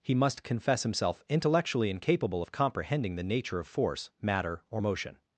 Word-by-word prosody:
He 130 - +2
must 135 0 +3
confess 120 +1 +1
himself 105 -6 0
intellectually 150 - +3
incapable 95 - +1
of 85 - -6
comprehending 140 -7 0
the 90 - -4
nature 110 -3 -1
of 85 - -7
force, - - -2
matter, 90 -5 -1
or 110 -1 -4
motion. 100 -3 -2
110 Hz, 165 wpm, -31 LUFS, 90-140 Hz, -, must